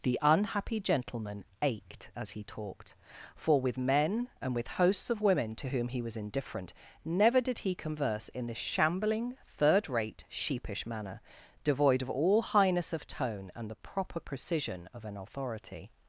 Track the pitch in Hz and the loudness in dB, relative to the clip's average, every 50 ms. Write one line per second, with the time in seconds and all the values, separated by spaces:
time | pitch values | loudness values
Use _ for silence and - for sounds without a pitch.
0 | - 131 123 - - 151 156 185 208 202 - 208 - - 226 220 - - 170 147 | 0 0 0 4 4 6 6 6 4 0 -2 -4 -4 -2 -4 -2 2 2 2 2
1 | - - - 117 110 104 104 104 - _ - _ 147 143 113 104 - - - - | 0 -4 -6 -6 -4 -6 -8 -8 -10 _ -6 _ 0 0 0 -2 -8 -16 -14 -14
2 | - - - 117 113 - - 107 104 - - - 107 101 - _ - - - _ | -14 -12 -8 -8 -8 -6 -6 -8 -10 -10 -10 -8 -8 -8 -10 _ -16 -20 -18 _
3 | - - - - - - - - - - 151 135 127 131 117 127 127 131 135 147 | -20 -20 -20 -20 -20 -20 -18 -4 2 4 4 6 4 2 0 0 0 4 4 4
4 | 147 165 202 233 247 - _ _ - 131 123 120 120 - - - 180 180 208 - | 4 2 0 -2 -2 -4 _ _ -4 -2 0 -2 -2 -4 2 4 4 4 4 2
5 | - - 233 208 214 202 185 151 117 110 113 - - 127 139 123 120 120 123 123 | 0 -2 -2 2 4 4 4 4 2 -2 -4 -6 -4 -2 0 0 0 0 -2 -4
6 | 117 117 110 113 104 104 - 139 - - - 101 92 - - - - - - - | -4 -4 -4 -4 -6 -2 -4 -4 -4 -4 -8 -6 -6 -8 -12 -16 -20 -20 -20 -12
7 | _ 160 170 185 208 233 247 262 240 262 240 - - 196 180 - - 156 156 151 | _ -2 2 6 6 6 6 4 2 2 -4 0 -2 -2 -2 -2 -4 -6 -2 0
8 | 143 120 107 107 - - - 123 120 120 113 - - - - - 160 160 175 190 | 0 0 0 -2 -4 -6 -4 -6 -6 -4 -4 -6 -4 -2 2 4 4 4 4 0
9 | 214 214 214 220 233 247 254 _ - - - - 151 147 170 208 208 - 131 117 | 0 0 0 0 -2 -6 -8 _ -18 -20 -2 4 4 6 6 4 2 2 0 0
10 | 110 110 - - - _ - - - - 135 120 - - 101 - - 117 117 110 | 0 -2 -6 -8 -10 _ -4 -2 0 0 0 -2 -2 -6 -6 -6 -6 -6 -6 -6
11 | 104 98 98 110 - - - - - - _ - _ 151 139 127 147 139 131 127 | -6 -6 -8 -10 -14 -20 -20 -20 -20 -20 _ -4 _ 0 2 4 4 4 4 4
12 | 131 127 - 127 156 185 202 226 214 - - 208 196 185 180 175 170 - - 156 | 2 -2 -2 0 2 4 2 2 0 2 4 4 4 6 2 2 0 0 -2 -4
13 | - - - - 143 120 110 98 95 95 - - 113 104 - _ - - - 196 | -6 -10 -4 -2 -2 -2 -2 -4 -8 -10 -8 -8 -8 -8 -8 _ -14 -6 -6 -6
14 | 185 - - 165 - - - - - - 175 156 - - 95 90 87 87 - 113 | -6 -4 -6 -8 -6 -4 -2 -2 0 0 0 0 0 -2 -6 -8 -10 -12 -12 -10
15 | 110 107 101 101 95 - - 139 135 127 113 107 - - 95 80 90 - _ _ | -8 -8 -8 -8 -10 -8 -8 -6 -4 -4 -6 -6 -8 -10 -10 -12 -12 -14 _ _
16 | _ | _